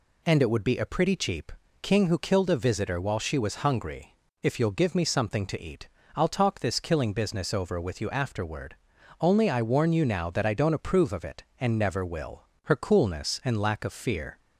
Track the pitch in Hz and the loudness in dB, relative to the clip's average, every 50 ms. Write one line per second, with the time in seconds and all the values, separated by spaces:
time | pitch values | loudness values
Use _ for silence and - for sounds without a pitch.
0 | _ _ _ _ _ 170 160 147 135 107 113 110 95 131 123 - 110 - - - | _ _ _ _ _ 2 4 4 4 4 2 0 2 0 0 0 -2 -4 0 0
1 | 90 - 98 - - - 90 90 - - - - _ _ _ _ - - 190 208 | 2 2 0 0 -2 -4 -4 -6 -6 -12 -16 -16 _ _ _ _ -2 2 4 4
2 | 202 160 170 151 - - 190 190 190 170 175 123 95 127 107 101 98 - 87 87 | 4 4 2 0 2 2 2 2 4 2 0 2 2 0 0 0 -2 -2 -2 -2
3 | 92 101 107 110 - - - 139 107 101 - - - 147 135 110 98 78 71 65 | -2 -2 -2 -2 -2 -2 -2 0 0 -2 -4 0 0 0 0 0 -2 -6 -10 -12
4 | - _ _ _ _ _ _ _ - 151 - - 120 107 98 - 175 180 - 180 | -14 _ _ _ _ _ _ _ -4 -4 0 0 -2 -2 2 0 0 2 2 0
5 | 165 - - 143 120 98 - 110 95 - - - - 80 71 - - _ _ _ | 0 0 0 -2 -2 0 -2 -4 -4 -4 -6 -10 -10 -12 -14 -16 -18 _ _ _
6 | _ _ - 143 156 165 - - 196 196 - - - 123 - - - - 170 151 | _ _ -2 -2 0 0 2 2 0 0 0 -2 -4 -2 -2 -4 0 0 2 2
7 | 127 107 95 113 110 - - 101 90 - - 101 92 - 90 87 85 92 90 - | 2 0 0 -2 -4 -2 -4 -6 -4 -2 -2 -4 -2 -2 -4 -4 -4 -6 -6 -6
8 | 113 101 - 131 147 - - - 92 78 78 71 67 - - _ _ _ _ _ | -6 -4 -4 -4 -4 -4 -6 -8 -8 -8 -8 -12 -12 -14 -18 _ _ _ _ _
9 | - - - _ 156 175 196 214 226 190 135 123 113 110 123 143 156 170 165 165 | -20 -20 -8 _ 2 4 4 4 4 2 2 0 2 2 2 4 4 4 4 4
10 | 160 120 104 87 85 87 90 107 98 110 110 104 143 160 160 - - - - 185 | 2 2 2 0 -2 -2 -2 0 0 0 2 2 2 2 2 0 -2 0 2 2
11 | 170 104 101 87 - 76 65 - - _ _ _ 127 120 113 110 107 95 85 95 | 2 2 0 -6 -8 -10 -14 -14 -20 _ _ _ -2 0 2 2 2 0 0 -2
12 | 92 87 85 78 67 57 57 - _ _ _ _ _ - 151 - - - 208 202 | -4 -4 -6 -6 -8 -10 -12 -16 _ _ _ _ _ -2 -2 -2 2 4 4 4
13 | 135 98 82 73 71 - - - - 131 117 104 104 107 107 - - 101 - - | 4 4 0 -4 -6 -6 -8 -4 -2 -2 0 0 0 0 -2 -2 -6 -8 -8 -6
14 | - 123 107 80 71 - - _ _ _ _ | -4 -4 -4 -4 -6 -10 -14 _ _ _ _